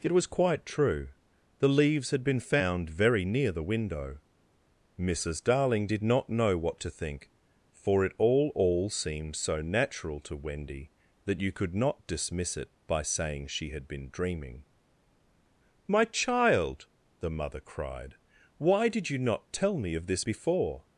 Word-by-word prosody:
It 165 - 0
was 180 -1 +5
quite 180 -4 +1
true; 75 - 0 0.5
the 140 - +6
leaves 145 -1 +4
had 140 -3 0
been 135 -2 +2
found 90 - +1
very 105 +5 +4
near 115 +6 +1
the 80 +1 -6
window. 75 -12 -3 0.8
Missus 85 -3 -2
Darling 120 -4 +3
did 105 +1 -2
not 120 +5 +2
know 110 -5 +3
what 85 - -3
to - - -5
think, 75 -4 -9 0.4
for 100 -1 +2
it 95 - -2
all 135 +6 +4
all 90 +2 +3
seemed 75 -5 -4
so 75 - -1
natural 80 -1 -1
to 75 - -10
Wendy 75 -1 -10 0.3
that 100 -1 -2
you 95 0 0
could 95 -2 -4
not 110 -2 0
dismiss 85 +1 -2
it - - -9
by - - 0
saying 75 -4 -2
she 80 -2 -5
had 75 -4 -10
been 70 -3 -10
dreaming. 80 -6 -6 1.2
"My 210 +3 +5
child," 235 - +3 0.3
the 85 - -4
mother 75 -3 -6
cried, 65 -1 -10 0.4
"why 195 +9 +5
did 220 -8 -2
you 140 -2 -2
not 120 -5 -1
tell 195 0 +1
me 90 - -3
of 80 +2 -5
this 95 0 0
before?" 110 - -1
95 Hz, 160 wpm, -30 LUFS, -, 1.2 s, the